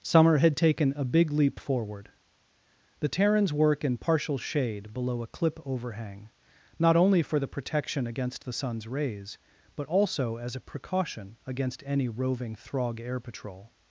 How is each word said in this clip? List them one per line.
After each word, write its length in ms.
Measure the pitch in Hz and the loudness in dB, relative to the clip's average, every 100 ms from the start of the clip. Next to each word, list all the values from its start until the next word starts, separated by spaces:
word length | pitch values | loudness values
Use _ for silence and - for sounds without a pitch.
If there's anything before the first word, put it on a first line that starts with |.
Summer 360 | - 165 160 151 | 6 6 8 6
had 200 | 165 147 | 4 4
taken 360 | 165 151 139 | 2 4 0
a 100 | 143 | 0
big 260 | 131 160 165 | 0 2 2
leap 280 | 147 143 - | 2 2 0
forward. 500 | - 131 107 101 104 _ _ _ _ _ _ _ _ _ | -4 -2 -2 -8 -14 _ _ _ _ _ _ _ _ _
The 100 | 151 | -2
Terrans 420 | - 202 214 196 | 2 4 4 2
work 320 | 147 151 151 | 4 2 4
in 140 | 139 120 | 0 0
partial 400 | - 160 - 135 | 2 0 0 -4
shade 560 | - 151 123 104 104 | -2 -2 -2 -4 -8
below 300 | 117 123 120 | -4 -4 -4
a 40 | 113 | -6
clip 320 | - 165 156 | -2 -2 -2
overhang, 640 | 143 127 120 107 107 98 110 _ _ _ _ _ | -6 -6 -6 -8 -10 -10 -16 _ _ _ _ _
not 180 | 165 | 4
only 260 | 165 190 185 | 6 6 4
for 180 | 151 147 | 2 -2
the 80 | 139 | -2
protection 580 | - - 151 - 143 120 | -6 -4 -4 -2 -4 -4
against 380 | 117 123 - | -4 -4 -6
the 80 | - | -8
sun's 340 | - 131 113 107 | -6 -4 -6 -6
rays, 500 | 135 143 101 98 - _ _ _ | -4 -4 -4 -10 -16 _ _ _
but 120 | - 143 | -10 -2
also 500 | 180 208 - 120 117 | 0 0 0 -2 -4
as 180 | 120 | -6
a 60 | 120 | -8
precaution 760 | - 143 - 185 180 - 98 110 - | -10 -12 -4 -2 -2 -8 -12 -12 -8
against 360 | 127 131 - | -4 -4 -4
any 220 | 135 139 123 | -4 -2 0
roving 480 | 113 131 123 120 | -2 -2 -2 -4
Throg 440 | 113 - 135 123 117 | -8 -6 -4 -2 -4
air 200 | 120 127 | -6 -6
patrol. 520 | 123 - 104 92 110 _ _ | -8 -12 -14 -14 -18 _ _